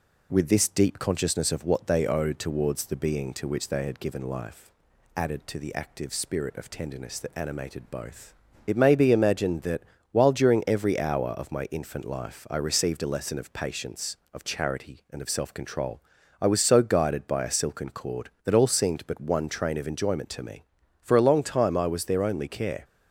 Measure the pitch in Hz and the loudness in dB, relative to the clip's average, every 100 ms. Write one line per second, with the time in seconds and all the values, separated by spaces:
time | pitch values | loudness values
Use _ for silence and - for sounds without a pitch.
0 | _ _ _ 95 78 104 - - 98 - | _ _ _ 2 4 4 4 4 2 2
1 | - 87 90 - 78 80 82 82 - 82 | -4 -2 -2 0 -2 -2 0 0 2 0
2 | 80 76 78 73 82 76 73 71 - 69 | 2 0 -2 -4 -4 -2 -2 -2 -6 -4
3 | 78 73 65 64 71 71 - 69 69 64 | -2 -2 -6 -8 -6 -6 -4 -4 -4 -6
4 | 76 65 65 65 55 - - _ _ _ | -8 -6 -6 -8 -8 -16 -20 _ _ _
5 | _ 87 82 73 - 73 73 - 78 - | _ -6 -4 -6 -8 -10 -8 -8 -10 -10
6 | 69 - - 85 69 - - - 78 67 | -8 -6 -4 -4 -4 -8 -14 -10 -8 -8
7 | 60 - - - 76 71 67 67 60 65 | -10 -10 -10 -6 -6 -6 -10 -12 -12 -10
8 | 58 - - _ _ - - 107 131 143 | -10 -16 -20 _ _ -12 -4 4 6 8
9 | 135 113 107 98 95 82 87 82 _ _ | 6 6 6 4 0 0 -2 -4 _ _
10 | _ 110 139 127 131 113 - 107 104 - | _ 4 4 6 4 4 4 2 2 0
11 | 78 71 62 57 67 71 67 80 71 - | 0 0 -2 -6 -8 -8 -6 -8 -8 -10
12 | - 65 60 - - 76 76 - 90 80 | -8 -8 -8 -14 -6 -4 0 0 0 -2
13 | 73 69 - 73 - - 71 - 64 - | -4 -4 -4 -8 -8 -8 -6 -6 -10 -10
14 | - - _ - - - 73 65 - 67 | -10 -10 _ -12 -10 -4 -4 -4 -10 -20
15 | _ 73 69 - 71 - 69 - 65 57 | _ -12 -6 -4 -4 -8 -8 -6 -6 -6
16 | _ _ _ _ 101 104 - 123 113 90 | _ _ _ _ 2 2 6 6 6 2
17 | 78 73 - 69 62 - 78 - 67 - | 2 -2 -2 -4 -2 -2 -4 -6 -10 -8
18 | 67 62 - _ - 107 131 - 95 78 | -8 -8 -10 _ 2 4 4 2 0 -2
19 | - 80 76 82 78 - 82 76 71 78 | -6 -8 0 0 0 -4 -2 -2 -4 -2
20 | 101 85 - - 60 50 _ _ _ _ | -2 -2 -6 -10 -12 -14 _ _ _ _
21 | - 120 123 156 135 131 107 87 87 85 | 4 6 6 4 2 2 2 2 0 -2
22 | - 95 104 90 71 - 110 60 - _ | 0 2 2 -2 -6 -4 -6 -6 -12 _
23 | _ | _